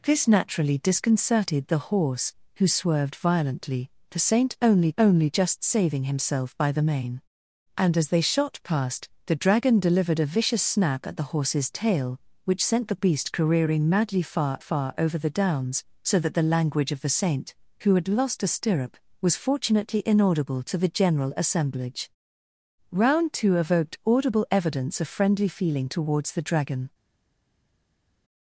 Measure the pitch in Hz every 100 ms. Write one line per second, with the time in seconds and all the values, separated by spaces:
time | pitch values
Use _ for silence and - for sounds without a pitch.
0 | - 294 - 208 - - 147 143 185 185
1 | 233 220 - 226 196 143 139 156 - 208
2 | 147 127 - - - - 190 - 180 151
3 | 143 - 175 175 143 127 - 131 127 -
4 | _ 170 - 226 254 - 240 196 165 -
5 | 220 175 151 - 180 - - 226 170 139
6 | 135 139 - 139 127 - 147 143 151 143
7 | 127 123 _ _ _ _ _ - 185 165
8 | 151 170 160 - 285 - - 151 127 -
9 | - - - 156 190 220 262 226 175 180
10 | 170 160 147 185 - 220 - - 170 131
11 | 165 170 147 156 139 151 135 - 226 170
12 | 127 127 - - - 190 - 233 226 180
13 | 190 147 - - 156 165 160 156 156 190
14 | 220 190 160 - 143 135 - 151 131 -
15 | 165 160 151 175 196 143 127 131 - -
16 | - 185 160 - 160 165 156 147 139 143
17 | 147 - 185 139 - - - _ 208 185
18 | 180 208 262 - 190 - 226 165 123 -
19 | _ - 180 - - 277 - 214 202 214
20 | 208 208 202 156 143 131 127 170 180 -
21 | 185 151 135 147 170 175 143 127 123 -
22 | - _ _ _ _ _ _ _ _ 175
23 | 233 311 330 - 208 175 160 175 156 -
24 | - 247 269 214 - 196 170 139 127 -
25 | 156 - 196 196 202 - 175 143 131 -
26 | 156 151 147 - 151 165 143 131 131 _
27 | _ _ _ _ _ _ _ _ _ _
28 | _ _ _ _